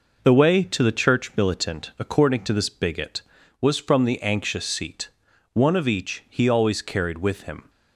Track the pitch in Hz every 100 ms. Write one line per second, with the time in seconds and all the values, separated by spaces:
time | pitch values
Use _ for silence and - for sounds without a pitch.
0 | _ _ 135 127 156 185 180 - 117 -
1 | - 127 - - 95 87 - 78 - -
2 | - - 143 127 - 104 - _ 90 78
3 | 73 - _ _ _ _ 135 147 - 139
4 | 123 123 104 104 - - - - 78 -
5 | - _ _ _ _ 107 143 185 131 98
6 | - - _ - 123 117 110 101 - 101
7 | 87 82 98 95 - 73 - _ _